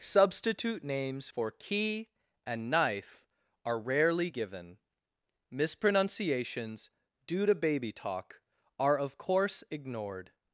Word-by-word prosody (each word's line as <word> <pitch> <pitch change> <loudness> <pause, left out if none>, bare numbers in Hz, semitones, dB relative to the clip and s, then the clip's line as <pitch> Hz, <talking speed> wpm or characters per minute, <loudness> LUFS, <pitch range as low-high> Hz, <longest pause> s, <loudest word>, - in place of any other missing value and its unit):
Substitute 210 +2 +4
names 135 -1 -3
for" 115 -2 -2
key" 215 +2 -2 0.4
and 115 -1 -4
"knife" 115 - +1 0.4
are 120 -1 -1
rarely 160 +9 +3
given. 100 - -8 0.7
Mispronunciations 150 - +1 0.4
due 190 +5 0
to 210 - +7
baby 145 - -1
talk - - -8 0.4
are 140 +2 +4
of 140 -1 -4
course 190 +1 +1
ignored. 110 - -8
140 Hz, 105 wpm, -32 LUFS, 115-195 Hz, 0.7 s, to